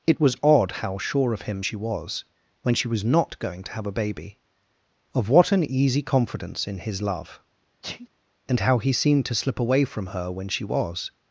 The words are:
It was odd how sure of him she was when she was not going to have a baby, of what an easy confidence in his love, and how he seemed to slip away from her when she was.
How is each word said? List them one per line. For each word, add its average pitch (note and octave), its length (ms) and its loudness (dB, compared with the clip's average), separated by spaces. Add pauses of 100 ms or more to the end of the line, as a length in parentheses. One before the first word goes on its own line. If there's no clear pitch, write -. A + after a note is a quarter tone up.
It D#3 120 4
was C#3 220 4
odd C3+ 320 6
how F#2+ 240 -4
sure B2+ 360 0
of G2+ 100 -6
him G2 200 -4
she G2+ 160 -6
was G2 480 -6 (380)
when B2 120 2
she - 140 -2
was A2 160 0
not C#3+ 340 2
going F#2 260 -6
to - 80 -12
have G#2+ 140 -8
a G2+ 60 -4
baby, G2+ 460 -6 (760)
of G#2+ 140 0
what E3 240 6
an F#3+ 120 2
easy C3+ 380 0
confidence G2+ 640 -2
in G2+ 120 -6
his G2 240 -6
love, F2+ 380 -6 (1080)
and A#2+ 120 2
how A#2+ 180 2
he B2+ 140 0
seemed C#3+ 320 2
to A#2 100 -4
slip - 240 -4
away B2+ 260 2
from G2+ 220 -6
her F2+ 240 -6
when F#2+ 180 -6
she - 160 -6
was. G2+ 460 -4 (200)